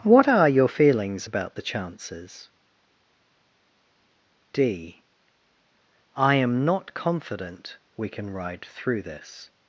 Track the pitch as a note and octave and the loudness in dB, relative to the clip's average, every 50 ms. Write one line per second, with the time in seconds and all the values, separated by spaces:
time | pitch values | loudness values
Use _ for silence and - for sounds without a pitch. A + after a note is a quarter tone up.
0 | - G#3 A3+ C4 C4+ C#4+ B3+ G#3 E3 D3 C3+ C3 C3 B2 - - D3+ C#3+ C3 A2 | 6 8 6 8 8 6 4 4 4 6 6 4 4 2 4 4 4 4 6 4
1 | G2+ G2 G2 F#2+ - A2 - G2+ F#2 - _ - - - - A2 F#2 F2 - - | 0 -4 -6 -8 -10 -6 -6 -6 -6 -6 _ -12 -12 -6 -6 -6 -6 -8 -12 -16
2 | - - F2 E2+ F2+ F2+ - - - _ _ _ _ _ _ _ _ _ _ _ | -16 -16 -16 -16 -16 -18 -20 -20 -20 _ _ _ _ _ _ _ _ _ _ _
3 | _ _ _ _ _ _ _ _ _ _ _ _ _ _ _ _ _ _ _ _ | _ _ _ _ _ _ _ _ _ _ _ _ _ _ _ _ _ _ _ _
4 | _ _ _ _ _ _ _ _ _ _ - C#3+ C3+ A#2+ G2 E2+ E2 E2 - _ | _ _ _ _ _ _ _ _ _ _ -2 0 0 0 -2 -6 -12 -16 -20 _
5 | _ _ _ _ _ _ _ _ _ _ _ _ _ _ _ _ _ _ _ _ | _ _ _ _ _ _ _ _ _ _ _ _ _ _ _ _ _ _ _ _
6 | _ _ _ C#3 C3+ C#3 C#3 C3+ B2+ B2 A#2+ B2 C#3 D#3 F#3 F#3+ - - _ - | _ _ _ 0 2 2 4 2 2 0 0 0 0 0 -2 -2 -6 -12 _ -6
7 | - E3+ F3 E3 - - A2 F#2 F#2 F2+ F2 - - - - _ _ _ _ - | -4 -4 -4 -4 -6 -10 -10 -10 -10 -12 -14 -16 -20 -20 -20 _ _ _ _ -10
8 | A2 G2 - - G#2 G2+ F#2+ F#2+ F2+ F2+ F2 F2 - - - - - C3 A#2+ G#2+ | -10 -8 -8 -10 -12 -10 -10 -8 -8 -10 -10 -12 -16 -20 -20 -8 -6 -4 -4 -4
9 | F2 E2 D2+ D2 - - - - - _ _ _ _ | -6 -10 -14 -16 -16 -20 -20 -20 -20 _ _ _ _